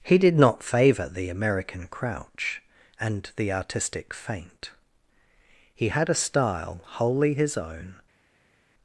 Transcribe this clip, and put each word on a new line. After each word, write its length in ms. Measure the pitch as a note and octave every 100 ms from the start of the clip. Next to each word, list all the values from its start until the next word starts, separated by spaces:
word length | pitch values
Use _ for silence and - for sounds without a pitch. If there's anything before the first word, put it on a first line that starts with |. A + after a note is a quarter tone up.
He 140 | - F#3
did 200 | F#3 E3
not 260 | C3 -
favour 440 | - A#2+ C3+ A2 D2
the 220 | F2+ F2+
American 580 | F2+ G#2+ F#2+ - F#2 E2+
crouch 720 | - B2 D#2 - - - - _ _ _ -
and 300 | A2 G#2 -
the 160 | - G#2
artistic 640 | F#2+ - A2 - - -
feint. 580 | - - G#2+ - _ - - _ _ _ _ _ _ _ _ _
He 140 | _ A2
had 220 | C#3+ D#3+
a 60 |
style 680 | E3 - D3 A#2+ F2 E2+ F2
wholly 480 | - - A#2 C3 D3
his 240 | C#3+ D3 A2
own. 440 | E2 D#2+ F2+ F#2+ _ _ _ _ _ _ _ _